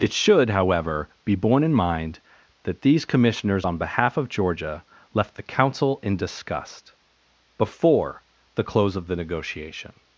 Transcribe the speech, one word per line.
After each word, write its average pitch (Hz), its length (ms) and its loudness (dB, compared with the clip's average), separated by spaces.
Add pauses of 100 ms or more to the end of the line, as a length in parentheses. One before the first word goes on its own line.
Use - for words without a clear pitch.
It 117 120 0
should 165 360 4
however 85 600 0 (160)
be 104 100 2
borne 110 280 2
in 160 120 2
mind, 80 460 0 (420)
that 92 180 -6
these 151 240 4
Commissioners 107 640 2
on 87 120 -2
behalf 90 400 -2
of 135 120 -4
Georgia 85 560 -4 (280)
left 107 220 -2
the - 160 -18
council 135 520 0
in 101 120 0
disgust, - 800 -10 (640)
before 110 640 0 (320)
the 113 80 -2
close 101 320 0
of 87 140 -8
the 90 80 -2
negotiation. 80 840 -10 (200)